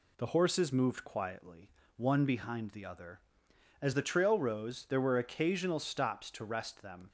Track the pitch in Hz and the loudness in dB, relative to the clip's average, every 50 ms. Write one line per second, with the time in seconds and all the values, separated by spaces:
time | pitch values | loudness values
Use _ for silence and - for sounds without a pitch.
0 | _ _ _ - 120 117 - 165 180 175 - 190 180 147 131 131 127 127 120 - | _ _ _ -6 -6 2 4 4 4 4 4 2 0 2 4 4 4 2 2 -2
1 | - - - 110 95 92 92 - - 90 85 85 92 - _ - _ _ _ - | -10 -6 -4 -4 -4 -4 -6 -10 -16 -18 -18 -18 -20 -20 _ -20 _ _ _ -2
2 | 117 131 139 143 143 135 127 110 95 120 117 117 110 104 98 107 98 92 90 85 | 2 2 4 4 4 2 2 -2 -2 -6 -4 -4 -6 -6 -8 -10 -12 -12 -12 -12
3 | 87 85 90 - _ _ _ _ _ _ _ _ _ _ _ _ 143 139 120 139 | -12 -14 -14 -16 _ _ _ _ _ _ _ _ _ _ _ _ -2 0 2 2
4 | 135 - - 175 185 202 220 202 143 117 110 107 110 117 - - - _ 135 131 | -2 2 2 4 6 6 4 4 2 0 0 -2 -4 -6 -8 -8 -6 _ 0 2
5 | 131 135 127 123 120 - - - 156 170 196 175 175 185 165 147 - - - - | 4 4 4 2 2 0 -2 0 0 2 2 0 0 0 -2 -2 -2 -4 -2 0
6 | 135 117 101 - - - - - 117 101 113 113 110 - - - - 98 90 90 | 0 0 -2 -6 -10 -14 -12 -10 -6 -4 -4 -4 -4 -6 -12 -12 -14 -14 -12 -12
7 | 90 - | -14 -16